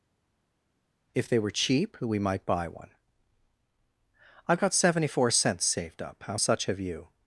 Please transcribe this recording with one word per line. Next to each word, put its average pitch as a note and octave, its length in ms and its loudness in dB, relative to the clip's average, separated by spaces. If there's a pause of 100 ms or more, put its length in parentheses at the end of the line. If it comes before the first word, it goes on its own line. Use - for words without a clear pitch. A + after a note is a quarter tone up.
(1120)
If B2 140 0
they A#2+ 100 2
were G#2 120 0
cheap - 500 -2
we A2 180 -2
might G2 280 -2
buy F2 220 -2
one. - 220 -16 (1600)
I've F3 120 4
got G3 140 2
seventy E3 340 4
four B2+ 220 2
cents G#2+ 340 2
saved - 380 -4
up; C#2+ 220 -12
how G2+ 140 -6
such - 300 0
have G2 140 -4
you?" F2 300 -8 (160)